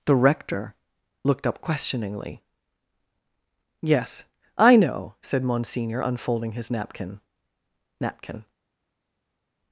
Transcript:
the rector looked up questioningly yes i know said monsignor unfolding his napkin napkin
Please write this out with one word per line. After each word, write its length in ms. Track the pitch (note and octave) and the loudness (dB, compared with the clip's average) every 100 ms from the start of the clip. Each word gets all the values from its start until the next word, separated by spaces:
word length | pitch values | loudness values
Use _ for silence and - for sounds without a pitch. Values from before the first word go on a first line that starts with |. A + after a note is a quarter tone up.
the 100 | - | 4
rector 580 | C3+ C3 D3+ - G2 G#2+ - _ _ _ _ | 4 4 2 -6 -8 -8 -14 _ _ _ _
looked 220 | C#3 C3+ | -2 0
up 160 | B2 - | -2 -4
questioningly 800 | - D3+ - B2+ G#2 G#2 - - _ _ _ _ _ _ _ _ _ _ _ _ _ _ | -4 -4 -4 -4 -6 -6 -10 -12 _ _ _ _ _ _ _ _ _ _ _ _ _ _
yes 400 | D#3 C#3 A#2+ - - _ _ - | 0 0 0 -14 -18 _ _ 4
i 180 | A#3 | 8
know 380 | A#3+ D#3 A2 F#2 - | 8 6 0 -10 -14
said 220 | - C3+ | -4 -2
monsignor 600 | B2+ A#2+ A#2 B2 A2+ A2+ | 0 -2 -2 -4 -4 -4
unfolding 500 | B2+ B2 - A#2 A2+ | -4 -4 -2 -2 -2
his 180 | A2 - | -8 -6
napkin 500 | A#2 - - F#2 G#2 _ _ _ _ _ _ _ _ | -6 -6 -10 -10 -10 _ _ _ _ _ _ _ _
napkin 480 | B2 - - A2 A2 _ _ _ _ _ _ _ _ _ _ _ _ | -8 -8 -14 -14 -16 _ _ _ _ _ _ _ _ _ _ _ _